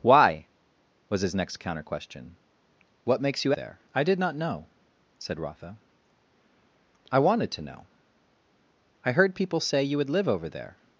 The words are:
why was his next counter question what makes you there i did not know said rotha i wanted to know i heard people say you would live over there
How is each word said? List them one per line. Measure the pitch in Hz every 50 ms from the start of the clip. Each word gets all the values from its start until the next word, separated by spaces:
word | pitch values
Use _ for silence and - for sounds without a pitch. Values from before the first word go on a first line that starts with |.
why | - 110 131 147 131 95 80 78 - _ _ _ _ _ _ _ _ _ _ _ _ _
was | 104 95
his | 98 90 87
next | 95 90 - -
counter | - - 90 85 78 73
question | - - 76 - _ - 71 64 - 87 _ _ _ _ _ _ _ _ _ _ _ _ _ _
what | 117 127 123
makes | 135 139 131 - -
you | 135
there | 135 - 64 - - _ _ _ _
i | 131 151
did | 170 196 180
not | 185 175 143
know | 147 160 165 110 76 80 _ _ _ _ _ _ _ _ _ _
said | _ - - 82 80
rotha | 80 73 78 _ - 87 104 113 _ _ _ _ _ _ _ _ _ _ _ _ _ _ _ _ _ _ _ _ _ _ _ _ _ -
i | 127 135
wanted | 139 175 220 233 123 -
to | - -
know | 78 69 65 - 92 _ _ _ _ _ _ _ _ _ _ _ _ _ _ _ _ _ _ _ _ _ _ _ -
i | 127
heard | 123 165 190 190 185
people | - 190 185 165 160
say | - - - 139 139
you | 139 143
would | 147 143 131
live | 147 196 202
over | 156 104 85 80 78
there | - 69 60 50 - _ _ _ _